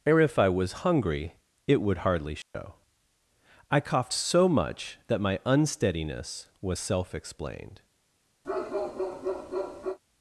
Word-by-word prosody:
Or 155 +2 +7
if 155 -2 +5
I 95 - +7
was 90 0 -1
hungry 85 - +1 0.3
it 140 0 +6
would 100 -3 0
hardly 85 -5 0
show; 75 - -12 1.0
I - - +5
coughed - - 0
so 180 +2 +5
much 165 - -1
that - - +1
my 95 -1 +1
unsteadiness 95 - 0
was 90 -2 -3
self 90 +1 -2
explained. - - -11
95 Hz, 110 wpm, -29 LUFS, -, 1.0 s, Or